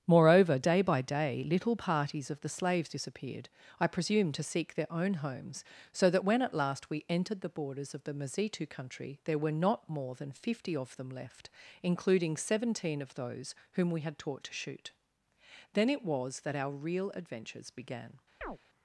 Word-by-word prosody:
Moreover, 170 -2 +10
day 170 +7 +5
by 185 -10 +3
day 145 0 -1
little 180 - +2
parties 150 - -1
of 150 -1 -8
the 155 - -5
slaves 175 -2 0
disappeared, 145 - -8 0.3
I - - +4
presume 185 +1 +2
to 150 +3 -4
seek 165 0 -3
their 160 -1 -3
own 180 +4 0
homes, 145 -6 -7 0.3
so 185 - +6
that 190 +1 +2
when 215 +5 +4
at 250 - 0
last 140 -3 -1
we 155 -1 -5
entered 185 +4 -1
the 180 - -5
borders 140 -3 -7
of 150 -2 -10
the 150 - -6
Mazitu 155 +6 -3
country 135 0 -11
there 160 -3 0
were 155 +1 0
not 180 +4 +1
more 135 -4 -5
than 140 +2 -10
fifty 230 - -4
of 130 -3 -7
them 130 -1 -10
left, 130 -1 -13 0.3
including 175 -2 +3
seventeen 210 - -1
of 130 -2 -13
those 130 +1 -8 0.2
whom 180 -3 +2
we 165 -2 -2
had 160 -1 -7
taught 145 -4 -7
to - - -9
shoot. - - -8 0.8
Then 210 +5 +4
it 285 -5 -1
was 135 -5 -3
that 145 -1 -3
our 140 0 -2
real 170 +7 -3
adventures 125 - -11
began. - - -12
155 Hz, 180 wpm, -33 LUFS, 140-185 Hz, 0.8 s, Moreover